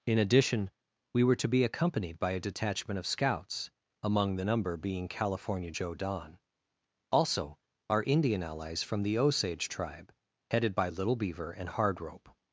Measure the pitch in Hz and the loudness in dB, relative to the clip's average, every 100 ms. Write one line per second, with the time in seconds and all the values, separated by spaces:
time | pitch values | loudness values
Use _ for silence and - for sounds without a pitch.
0 | - 113 101 127 - 113 95 _ _ _ | 2 2 6 6 6 0 -4 _ _ _
1 | _ 120 123 123 123 127 123 - 175 - | _ 4 4 4 2 2 2 0 0 0
2 | 87 82 92 92 98 - 110 98 - 98 | -4 -2 -2 0 -4 -2 -2 -2 -4 -6
3 | - - 135 92 - - - _ _ _ | -4 0 0 0 -6 -12 -12 _ _ _
4 | 107 104 98 92 95 117 90 85 98 92 | 0 2 2 0 2 2 0 -2 -2 -4
5 | 90 - 104 92 - 95 85 80 90 85 | -6 -2 -2 0 -2 -4 -4 -6 -6 -4
6 | 95 95 80 85 _ _ _ _ _ _ | -4 -4 -8 -20 _ _ _ _ _ _
7 | _ 135 160 - 76 76 _ _ - 107 | _ 2 2 -2 -4 -10 _ _ -2 0
8 | 131 151 143 98 85 78 80 82 - 107 | 4 2 4 0 -2 -6 -6 -6 -2 -2
9 | 101 110 147 139 92 82 - - 80 76 | 0 2 2 2 -2 -4 -6 -4 -6 -6
10 | 87 _ _ _ _ 117 113 98 92 82 | -18 _ _ _ _ 0 2 0 -2 0
11 | 98 123 98 82 82 90 87 - 104 90 | 0 0 -2 -4 -8 -6 -6 0 0 0
12 | 80 78 - _ _ | -8 -12 -20 _ _